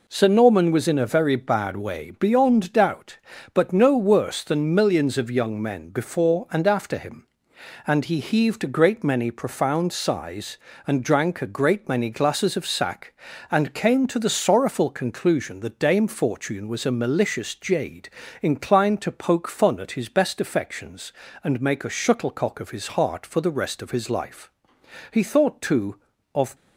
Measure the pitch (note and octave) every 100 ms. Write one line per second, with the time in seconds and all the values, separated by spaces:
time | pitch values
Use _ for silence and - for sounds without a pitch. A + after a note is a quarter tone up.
0 | _ - G3 G#3 A#3+ G#3 E3+ D#3+ D#3+ D3
1 | A2+ D#3+ D#3 C3 C3 A2+ G2 F#2+ G2+ E2
2 | D#2+ - G3+ B3 C4+ A#3 F3+ A3+ F#3 -
3 | - - - - - - F3 F3+ B3+ C4+
4 | G3 G3 G2 - - D3+ D3+ F3 G#3+ E3+
5 | C#3+ C3+ A#2+ B2 A2+ G#2+ G#2+ F#2+ E2 G#2+
6 | - - E3 E3+ - E3 F3+ G#3 - -
7 | - - _ _ _ _ - - - D3
8 | C#3+ D#3+ - A3 A3+ G3+ D3+ B2+ E3 A3+
9 | D3 B2+ A#2 A#2 B2+ - C#3 D#3 F3 -
10 | - G2+ E2+ F#2 - - - - - C#3
11 | B2 C#3+ E3 F3 A#2+ G#2 C#3 G#3 - B2+
12 | A#2 A2 C#3+ D3 G3 F#3+ - - F2+ F2
13 | - _ - - - D#3 C#3 - A3 C4
14 | C4 A#3+ A3 - - G#3 C4+ - D3+ -
15 | B2 - F3+ D#3 - F#2+ A2 - D3+ F#3+
16 | G#3+ - C3 F#2 - G2+ G#2 A#2 C#3 A#2+
17 | A#2+ D#3+ G3+ - G#2+ - - F3 F2+ E2
18 | - - - - E3+ C#3 - G3 G3+ G#3
19 | - - - E3+ - - G3+ F#2+ F#2+ -
20 | A#2 F#3 F#3 - G3 - - - - F2
21 | - - - - E3 B2+ C3+ C#3 A#2 -
22 | - A#3 C#3 - A#2+ - G2+ G#2+ - -
23 | C3 E2 - E3+ E3+ C3+ F#2+ - G2+ B2
24 | A2 A2 C#2 - - _ _ _ _ -
25 | - A3+ G3 D4 D4 - - C#3 G2+ -
26 | _ _ _ D3 C3 - _